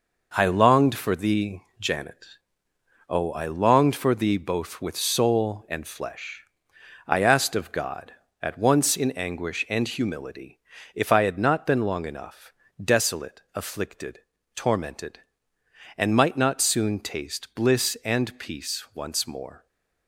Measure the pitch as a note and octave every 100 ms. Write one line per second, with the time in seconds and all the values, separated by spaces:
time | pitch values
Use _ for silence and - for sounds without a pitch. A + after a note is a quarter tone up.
0 | _ _ _ - F#2+ F#2 A2+ C3 C#3 -
1 | - F2+ G#2 G#2+ G#2 F#2 _ _ G2+ D#2
2 | C#2 - - - _ _ _ _ _ _
3 | - F2 E2+ D2+ E2 E2 G#2+ B2+ C#3+ C3
4 | C3 A#2 G#2+ G2+ E2 F2+ E2 - F2 -
5 | - - A#2 A#2 G#2+ G#2 - D#2+ - -
6 | C3+ - - - _ _ _ _ - -
7 | - F#2 G#2+ C3+ - A2 - - C2+ -
8 | - - _ _ E2 - A2+ C#3+ C#3+ -
9 | C3 F2+ F2+ F2 E2+ - - A2 A#2 -
10 | A2+ D2+ C2+ C2+ C2 _ _ - - -
11 | - G#2+ G#2 F2+ B2 D#3 - B2+ G#2 F2+
12 | D#2+ C#2+ - - - _ _ - G2 A#2
13 | - E2 C#2+ - _ - - - F#2+ -
14 | C#2 - _ _ _ - B2 G#2+ D#2 D2
15 | E2 - _ _ _ _ _ _ - -
16 | G#2 A2 D3 C3+ C3 C3+ - B2 G#2+ G2+
17 | - D#2 C#2+ - - - A#2+ B2+ - -
18 | A2 A#2+ A#2+ - - D2+ - - - -
19 | D2+ D#2 - C2+ C2 D2+ _ _ _ _